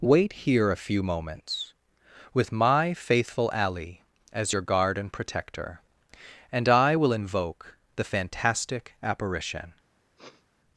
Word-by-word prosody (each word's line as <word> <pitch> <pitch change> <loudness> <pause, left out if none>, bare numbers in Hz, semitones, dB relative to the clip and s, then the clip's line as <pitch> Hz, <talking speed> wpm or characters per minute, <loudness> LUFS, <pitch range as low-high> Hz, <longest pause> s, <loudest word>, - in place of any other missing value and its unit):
Wait 170 +10 +6
here 115 -7 +2
a 90 - -1
few 100 -2 -2
moments, 80 -4 -5 0.6
with - - +1
my 135 +9 +4
faithful 120 -7 +1
Ali 90 -5 -3 0.3
as 110 -3 -1
your 105 -1 +1
guard 95 +1 +1
and 100 -1 -6
protector, - - -8 0.7
and 125 -1 0
I 130 +5 +7
will 150 -6 +4
invoke 95 -6 -5 0.2
the - - -2
fantastic 115 +5 -2
apparition!" 85 -1 -5
110 Hz, 115 wpm, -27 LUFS, 95-125 Hz, 0.7 s, I